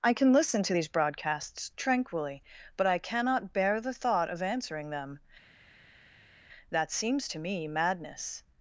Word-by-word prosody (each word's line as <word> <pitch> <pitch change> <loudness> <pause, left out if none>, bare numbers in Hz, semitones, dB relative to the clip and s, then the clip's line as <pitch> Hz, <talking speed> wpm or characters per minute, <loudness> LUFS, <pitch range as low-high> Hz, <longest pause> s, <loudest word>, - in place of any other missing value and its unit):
I 235 - +6
can 260 +1 +6
listen 275 -8 +5
to 190 - +1
these 170 -3 +2
broadcasts 150 -1 -2
tranquilly, 165 - -1 0.3
but 190 - +3
I 180 -2 +4
cannot 235 -1 0
bear 200 +2 +2
the 260 +2 -4
thought 240 -10 +1
of 175 0 -6
answering 185 -8 -3
them. 140 -1 -7 1.5
That 160 -1 0
seems 260 +5 0
to 155 - -6
me 170 -1 -4
madness!" 160 0 -2
185 Hz, 145 wpm, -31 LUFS, 155-235 Hz, 1.5 s, I